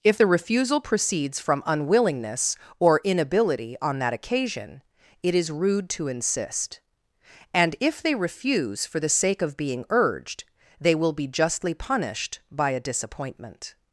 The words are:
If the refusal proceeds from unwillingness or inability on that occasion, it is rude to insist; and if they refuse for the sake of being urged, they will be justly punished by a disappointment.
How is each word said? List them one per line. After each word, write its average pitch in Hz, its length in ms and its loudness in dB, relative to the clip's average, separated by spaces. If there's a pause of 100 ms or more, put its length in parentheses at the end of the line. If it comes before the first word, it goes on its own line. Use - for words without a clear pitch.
If 214 160 4
the 220 100 8
refusal 233 540 2
proceeds 156 600 -2
from 143 260 0
unwillingness 151 880 0 (220)
or 165 240 6
inability 160 800 0
on 139 160 0
that 123 140 0
occasion, 131 720 -4 (420)
it 180 100 2
is 170 160 2
rude 185 400 0
to 160 160 -4
insist; - 720 -4 (720)
and 170 280 2
if 302 200 0
they 311 140 2
refuse 175 720 -2
for - 140 -6
the 156 80 -2
sake 190 340 0
of 147 140 -2
being 131 340 -4
urged, 135 540 0 (360)
they 165 140 6
will 160 180 2
be 147 140 -4
justly 160 480 -2
punished 160 640 -4 (100)
by 143 220 -2
a 127 100 -2
disappointment. - 920 -10 (180)